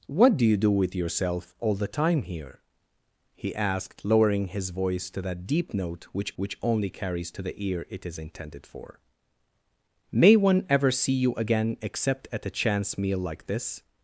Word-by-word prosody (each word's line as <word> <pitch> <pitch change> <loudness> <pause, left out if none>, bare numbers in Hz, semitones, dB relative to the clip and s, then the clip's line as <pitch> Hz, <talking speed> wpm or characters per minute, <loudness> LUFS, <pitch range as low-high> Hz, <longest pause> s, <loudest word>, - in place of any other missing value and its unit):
"What 225 - +6
do 120 - +2
you 110 -2 +5
do 105 +1 +3
with 95 -2 +1
yourself 90 0 -2
all 110 -3 0
the 100 +1 -3
time 155 +2 +1
here?" 75 -7 -10 0.7
he - - -6
asked, 95 -3 -3
lowering 105 -2 +3
his 95 0 -4
voice 90 0 -3
to 95 - -6
that 90 -1 -6
deep 165 - -1
note 85 -3 -5
which 100 +1 -4
which 100 +1 -5
only 110 -4 +1
carries 85 -3 -5
to 95 - -9
the 95 - -6
ear 95 -4 -3
it 95 - -10
is 85 -2 -7
intended 80 -2 -12
for. - - -15 1.1
"May 215 +5 +9
one 195 -2 +4
ever 140 -1 +4
see 130 +1 +2
you 130 -2 +2
again 115 0 0
except 135 +5 -2
at 110 -3 -6
a 100 - -4
chance 100 -3 -1
meal 95 -1 -1
like 90 -4 -7
this?" - - -4
100 Hz, 185 wpm, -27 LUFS, 90-115 Hz, 1.1 s, May